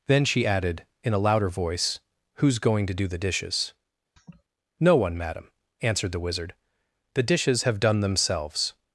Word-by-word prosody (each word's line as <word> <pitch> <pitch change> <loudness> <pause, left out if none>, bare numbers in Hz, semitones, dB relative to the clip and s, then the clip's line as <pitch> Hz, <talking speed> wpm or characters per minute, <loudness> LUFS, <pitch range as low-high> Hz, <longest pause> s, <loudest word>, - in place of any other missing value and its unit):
Then 140 0 +5
she 120 -1 +2
added, 95 -5 -1 0.2
in 120 - -1
a 100 - +2
louder 105 -1 +3
voice: 90 -1 -2 0.4
"Who's 135 -6 +2
going 105 -3 +1
to 100 - -4
do 95 +1 -2
the 90 -1 -7
dishes?" 90 0 -2 1.1
"No 175 +2 +7
one, 85 -2 0
madam," 80 -1 -8 0.3
answered 105 -3 0
the 90 - -4
Wizard. 85 0 -5 0.6
"The 130 - +2
dishes 135 -4 +2
have 125 -5 0
'done' 105 -1 +3
themselves." 95 -3 0
100 Hz, 160 wpm, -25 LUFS, 90-115 Hz, 1.1 s, No